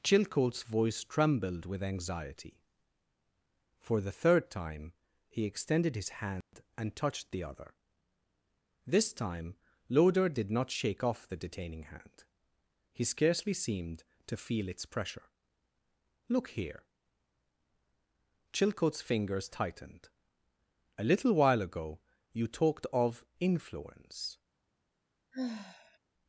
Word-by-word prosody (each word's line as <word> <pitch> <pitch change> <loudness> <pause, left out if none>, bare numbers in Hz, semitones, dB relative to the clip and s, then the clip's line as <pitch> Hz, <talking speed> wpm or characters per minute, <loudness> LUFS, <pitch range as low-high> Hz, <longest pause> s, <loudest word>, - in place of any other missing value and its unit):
Chilcote's 145 - +4
voice 110 -1 +1
trembled 110 - +1
with 100 +1 -5
anxiety. 85 -6 -6 1.2
For 110 -2 0
the 100 0 -5
third 170 - +5
time 80 -4 -9 0.4
he 110 - -2
extended 155 +9 +1
his 100 -4 -3
hand 95 -3 -8
and 110 -2 -5
touched 145 -2 -3
the 95 -1 -4
other. 70 -5 -13 1.1
This 215 +4 +4
time 85 - -6 0.3
Loder 185 +8 +7
did 115 - -2
not 125 +4 0
shake 110 -4 -1
off 120 -2 -1
the 95 - -7
detaining; 85 -2 -9
hand; 70 - -19 0.7
he 120 - -3
scarcely 170 - +3
seemed 90 - -4 0.2
to - - -5
feel 110 -5 -3
its 90 - -7
pressure. - - -6 1.0
"Look 250 +1 +1
here." - - -6 1.7
Chilcote's 165 -6 +2
fingers 100 -6 -1
tightened. - - -7 0.9
"A 100 - -5
little 210 - +5
while 135 - +7
ago 80 -4 -7 0.3
you 115 0 -1
talked 155 +7 +1
of 120 -1 +1 0.2
influence. 175 -3 -3
115 Hz, 105 wpm, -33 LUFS, 95-155 Hz, 1.7 s, Loder